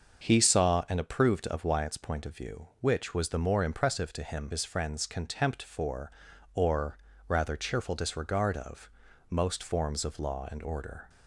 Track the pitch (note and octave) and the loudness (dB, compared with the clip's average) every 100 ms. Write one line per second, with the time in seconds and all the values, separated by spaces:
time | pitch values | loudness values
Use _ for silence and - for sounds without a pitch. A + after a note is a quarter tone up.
0 | - - - A2+ A2 G#2 F2+ F2 - F2+ | -20 -10 4 6 8 8 6 4 2 -2
1 | E2 - C3 G2 - D#2 E2+ D#2 D2+ - | -2 2 4 4 -2 -2 2 2 0 -6
2 | - D2+ C#2+ - A#1+ G#1 D#2 _ C3 A#2 | -6 -6 -6 -10 -10 -10 -14 _ 0 0
3 | - F2 E2 E2+ E2+ G#2 E2 - C3+ - | 0 -2 0 0 2 2 2 2 0 0
4 | - - C#2+ D#2 C#2+ D#2+ - F#2 D#2 D2+ | -6 -6 -6 -6 -6 -6 -4 -4 -4 -4
5 | - - E2+ - C#3 - - - D2+ C2 | -6 -6 -6 -2 -2 -2 -10 -4 -4 -4
6 | D2 - - - - - F2 D#2 D2 - | -10 -14 -20 -20 -8 2 4 4 0 -6
7 | - - - E2+ D#2 D2+ - B2+ - E2+ | -20 -20 -2 0 0 -4 -2 -4 -2 -4
8 | E2+ - D#2 G2 G#2 D#2 - - - - | -4 -4 -2 0 0 -2 -6 -14 -18 -20
9 | - - - E2+ F2+ - - E2+ D2+ D2 | -20 -20 -4 0 0 0 -2 0 0 -2
10 | D#2 - C#2+ C2+ C2+ C#2+ D2 D2+ - - | -4 -4 -4 -4 -6 -8 -6 -6 -6 -12
11 | - - | -16 -20